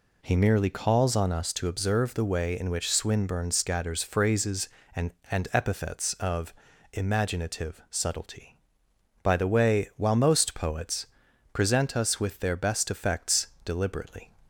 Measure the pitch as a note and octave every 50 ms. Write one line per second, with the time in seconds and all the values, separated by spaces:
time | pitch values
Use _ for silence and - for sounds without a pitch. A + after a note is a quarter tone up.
0 | _ _ _ _ - - F2+ F2+ G2 G#2+ A2 G#2 G2 F#2 - - - G#2+ A2+ A#2
1 | C3 B2+ A#2 A2 G2 F#2 F2 E2 E2 - - - - F2+ E2+ - G2 G2 G2+ A2+
2 | B2+ B2 - - A2+ G2+ F#2 F2 E2+ E2+ F2 - F#2 F2+ F2 E2+ - - - -
3 | - G#2+ G#2+ G#2+ G2+ F2+ F2+ F2 F2 F2 - - - - F2+ E2+ E2+ E2+ E2 -
4 | - - - A2 G#2 G#2+ A2 G#2 - G#2 F#2+ F#2 - - - - _ _ - F2
5 | F2 D#2+ _ _ _ - G2 F#2+ F2+ - - - - - F#2+ - - - - -
6 | - - - - - F#2 E2+ E2+ E2 - - - _ _ _ _ _ _ - G#2
7 | F#2+ F#2+ G#2 G#2+ G#2+ G2+ - F2 E2 D#2+ - - E2 D#2 - - - _ - -
8 | - F#2 E2 D#2+ - - - - - - _ _ _ _ _ _ _ _ _ _
9 | _ _ _ _ _ F#2+ F#2 F2+ F#2 F#2+ G#2+ A#2 A#2 A2+ G#2+ G#2 G2+ - _ -
10 | G2 G#2+ A2 A#2 C3 D#3 D#3+ - - - - - - D#2+ D#2 D#2+ E2 - - -
11 | - _ _ _ _ _ _ _ _ _ _ - G2+ G2 B2 C3 C#3 C3 - B2
12 | A2+ - - - G#2+ G2 - - - F#2 F2 F2 - G2+ G#2+ - - - F#2+ -
13 | - G#2 F2 - _ - - - - - - - - - E2+ F2 F#2+ F#2+ - D#2
14 | - - - - - - _ - -